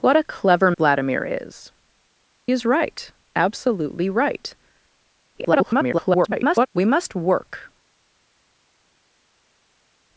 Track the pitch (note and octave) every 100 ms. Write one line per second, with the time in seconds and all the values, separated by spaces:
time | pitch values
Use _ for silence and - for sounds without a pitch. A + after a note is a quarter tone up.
0 | A#3+ C#4+ - - F#3+ F3 F#3 F3 D#3 C#3
1 | C3+ B2+ - - - - - _ _ _
2 | _ _ _ _ - B3+ A#3 D4 - -
3 | - _ _ - E3+ - B3+ G3 D3+ -
4 | F#3 G3 C#4 - - - _ _ _ _
5 | _ _ _ _ - - - B3 B2 E3
6 | - F3+ F3 G#3 C4+ E4+ B3+ F3+ G3+ D4
7 | - F#3 E3+ F3+ - - - _ _ _
8 | _ _ _ _ _ _ _ _ _ _
9 | _ _ _ _ _ _ _ _ _ _
10 | _